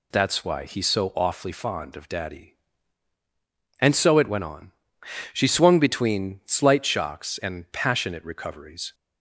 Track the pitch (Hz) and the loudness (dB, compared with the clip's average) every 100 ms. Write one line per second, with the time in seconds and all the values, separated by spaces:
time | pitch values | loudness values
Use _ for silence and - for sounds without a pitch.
0 | _ 101 98 - 90 71 71 101 - 110 | _ 0 0 -2 -4 -6 -6 -6 -2 0
1 | 95 - 90 85 95 - 120 87 71 73 | -2 0 -2 -2 -10 -6 -6 -6 -10 -14
2 | 71 87 78 76 80 _ _ _ _ _ | -8 -8 -6 -12 -20 _ _ _ _ _
3 | _ _ _ _ _ _ _ _ 139 143 | _ _ _ _ _ _ _ _ 2 4
4 | 175 156 117 101 82 76 92 _ _ _ | 4 4 4 -2 -6 -10 -20 _ _ _
5 | - - - - 131 - 175 175 139 - | -16 -14 -10 0 0 6 8 8 4 2
6 | 117 101 95 95 - - 139 139 - 107 | 0 0 -4 -8 -6 2 4 4 2 -2
7 | 76 73 - - 101 90 85 - 131 123 | -4 -8 -10 -8 -8 -8 -12 -4 -2 -2
8 | 101 82 80 82 82 78 76 82 - _ | -4 -8 -10 -10 -10 -12 -18 -14 -14 _
9 | _ _ | _ _